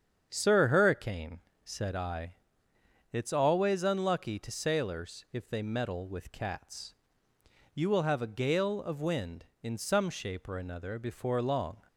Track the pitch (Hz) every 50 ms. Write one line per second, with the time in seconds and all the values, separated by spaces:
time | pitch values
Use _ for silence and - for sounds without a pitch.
0 | _ _ _ _ _ _ - - - 202 214 202 160 117 131 185 208 196 151 -
1 | - 117 98 85 80 80 87 85 _ _ _ _ _ - - - 107 95 92 92
2 | 90 87 85 82 82 85 87 _ _ _ _ _ _ _ _ _ _ _ _ _
3 | _ _ - 117 117 - 165 147 135 147 170 180 196 202 196 180 175 196 196 190
4 | 190 190 180 156 - 120 107 101 - - - - - 156 160 156 127 98 85 82
5 | 85 - - - - _ - 123 - _ - 110 104 107 110 123 120 107 90 87
6 | 92 92 98 87 - - - - 113 98 87 - _ _ - - - - _ _
7 | _ _ _ _ _ _ _ _ _ _ _ _ _ _ _ 139 156 196 208 190
8 | 156 156 151 123 120 110 104 113 127 135 156 180 196 202 208 202 - - 156 143
9 | 147 170 175 135 92 85 85 82 - _ _ _ - 117 117 110 - - 196 202
10 | 101 92 - - - 104 92 90 _ - 95 92 90 90 87 87 87 92 107 117
11 | 117 120 - - - 127 123 123 120 131 143 135 92 78 - - _ _ _